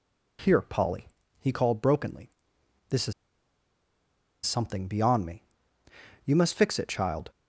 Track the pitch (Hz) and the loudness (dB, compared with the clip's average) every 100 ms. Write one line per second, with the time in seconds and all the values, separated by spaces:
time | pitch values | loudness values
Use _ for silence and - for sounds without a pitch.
0 | _ _ _ - - 147 - - 87 95 | _ _ _ -2 4 4 2 -2 0 -2
1 | - _ _ _ 135 127 123 110 131 147 | -12 _ _ _ -4 2 0 2 2 2
2 | - - - _ _ _ _ _ _ 131 | -2 -10 -18 _ _ _ _ _ _ -4
3 | - - _ _ _ _ _ _ _ _ | -4 -8 _ _ _ _ _ _ _ _
4 | _ _ _ _ - 120 107 98 95 104 | _ _ _ _ -6 -4 -4 -6 -6 0
5 | 110 120 85 85 _ _ _ _ _ - | 2 2 -2 -12 _ _ _ _ _ -20
6 | - - - 151 170 - 131 - - - | -20 -10 0 2 2 2 0 0 -6 -2
7 | 92 80 - _ | -2 -2 -8 _